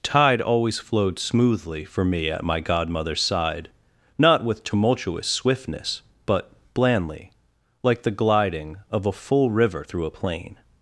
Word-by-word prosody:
Tide 140 -4 +5
always 115 -1 +1
flowed 100 -6 -1
smoothly 100 -11 0
for 95 - -3
me 85 -3 0
at 80 - -5
my 80 -1 -1
godmother's 80 -1 -2
side; - - -1 0.5
not 160 -2 +6
with 110 -2 -3
tumultuous 105 -4 0
swiftness, 130 0 -1 0.2
but - - -1 0.2
blandly, 115 -11 0 0.5
like 120 -2 +2
the 115 - 0
gliding 100 -8 0
of 105 -1 -3
a 100 - +2
full 130 +6 +1
river 110 -5 +1
through 85 -3 -6
a 80 - -6
plain. - - -7
105 Hz, 145 wpm, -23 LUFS, 85-120 Hz, 0.5 s, not